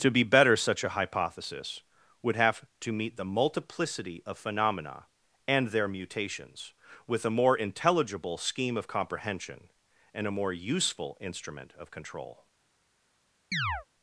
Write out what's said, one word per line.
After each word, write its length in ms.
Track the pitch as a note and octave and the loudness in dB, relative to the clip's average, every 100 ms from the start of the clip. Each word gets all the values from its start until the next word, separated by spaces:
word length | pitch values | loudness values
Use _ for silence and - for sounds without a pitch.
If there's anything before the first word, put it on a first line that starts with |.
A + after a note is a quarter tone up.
To 80 | C3+ | 6
be 140 | A#2+ | 4
better 320 | A2+ C3 C3+ | 8 8 8
such 280 | A2 - G2+ | 6 4 0
a 60 | G2+ | -2
hypothesis 920 | G2+ F#2 G2 E2 - - C#2 - - _ _ _ _ | -2 -2 -2 -2 -4 -12 -10 -12 -14 _ _ _ _
would 120 | A#2+ | -2
have 300 | A2 A2+ - - _ | 4 4 4 -12 _
to 120 | A#2+ | -4
meet 260 | A2 A2+ A2+ | -4 -4 -4
the 80 | |
multiplicity 1000 | F#2+ G2+ D3 - - - E3 - F#2 E2+ | -2 2 2 0 -8 -4 -4 -4 -8 -10
of 140 | - F#2+ | -10 -8
phenomena 680 | A2 G#2 G#2+ F#2+ D2 C2+ - _ _ _ - | -4 2 2 0 -8 -14 -20 _ _ _ 0
and 200 | C3+ A#2 | 0 2
their 200 | A2 G2+ | 0 0
mutations 880 | F#2+ F2+ A2+ G2+ - B1 - - _ - - | -4 -6 -6 -6 -8 -12 -18 -18 _ -20 -20
with 180 | - A#2 | -4 0
a 60 | A2+ | 2
more 260 | A2+ B2+ | 4 4
intelligible 840 | B2+ G#2 - E3 F3 A#2+ F#2+ F2+ E2 | 4 0 2 4 4 2 -4 -6 -4
scheme 380 | - - B2+ A#2 | -4 -2 -2 -2
of 100 | - | -2
comprehension 840 | G#2 F#2 D#2+ G#2+ F#2+ - C2 - _ _ _ _ | -4 -2 -4 -4 -6 -8 -14 -20 _ _ _ _
and 140 | A2 | -6
a 60 | G#2 | -4
more 220 | G2+ G2 | 0 -2
useful 640 | F2 F#2+ F3 - - D2 - | -2 -2 -2 -2 -4 -10 -8
instrument 540 | G2 F2 - D2 C2 - | -10 -8 -12 -14 -16 -16
of 140 | E2+ | -16
control. 540 | - D2+ E2 B1 - _ _ _ _ _ _ _ _ _ _ _ - C6+ G#5 D5 _ | -14 -12 -12 -12 -16 _ _ _ _ _ _ _ _ _ _ _ -4 -2 -4 -8 _